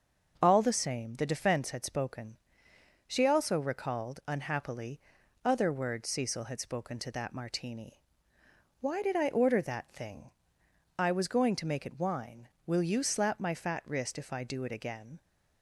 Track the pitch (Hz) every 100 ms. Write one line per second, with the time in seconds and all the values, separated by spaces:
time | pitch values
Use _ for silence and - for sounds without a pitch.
0 | _ _ _ _ 175 202 233 226 - 123
1 | 113 120 147 156 202 180 - 127 - 147
2 | 131 - 110 113 _ _ _ - _ _
3 | _ - 262 302 - 170 139 127 139 120
4 | 113 139 - 143 139 147 - 120 117 139
5 | _ _ _ _ 247 254 190 135 127 117
6 | - - 127 127 117 123 - 120 - 127
7 | 131 120 117 131 120 - 127 113 107 _
8 | _ _ _ _ _ _ _ _ 269 359
9 | 392 349 294 - 254 233 160 120 - -
10 | 113 90 120 _ _ _ _ _ _ -
11 | 175 180 180 240 247 202 160 143 139 135
12 | 185 160 113 117 117 _ - 170 170 220
13 | 285 - 208 - 185 165 175 165 - 143
14 | 123 - - 131 123 131 127 110 120 110
15 | 110 160 _ _ _ _